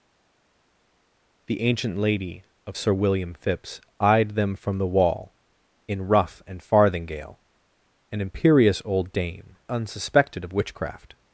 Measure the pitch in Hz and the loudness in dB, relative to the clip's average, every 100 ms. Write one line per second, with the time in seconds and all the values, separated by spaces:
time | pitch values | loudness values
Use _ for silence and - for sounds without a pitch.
0 | _ _ _ _ _ _ _ _ _ _ | _ _ _ _ _ _ _ _ _ _
1 | _ _ _ _ - 113 120 120 117 92 | _ _ _ _ -8 -2 0 -2 -4 -2
2 | 104 104 92 92 _ _ - - - 98 | -2 -2 -6 -12 _ _ -14 -4 -2 0
3 | 101 95 87 85 - 87 - - _ _ | 0 0 -4 -6 -4 -4 -8 -18 _ _
4 | 101 110 107 104 101 95 - 95 95 92 | 2 4 2 -2 -2 -2 -4 -2 0 4
5 | 90 - - _ _ _ _ _ - 98 | 2 0 -10 _ _ _ _ _ -8 -6
6 | 92 104 - - - 92 - 107 104 87 | 2 2 2 -8 -16 -16 2 4 4 2
7 | 82 76 - - _ _ _ _ _ _ | -8 -10 -12 -20 _ _ _ _ _ _
8 | _ 107 95 - 165 147 107 92 110 95 | _ -6 -6 0 4 6 6 2 -2 -2
9 | 92 - 87 90 - - - 120 110 104 | -2 -4 -6 -8 -18 -20 -8 -8 -6 -10
10 | - 147 135 - 87 95 - - 76 - | 0 2 2 -6 -4 -4 -4 -6 -10 -10
11 | - - _ | -20 -20 _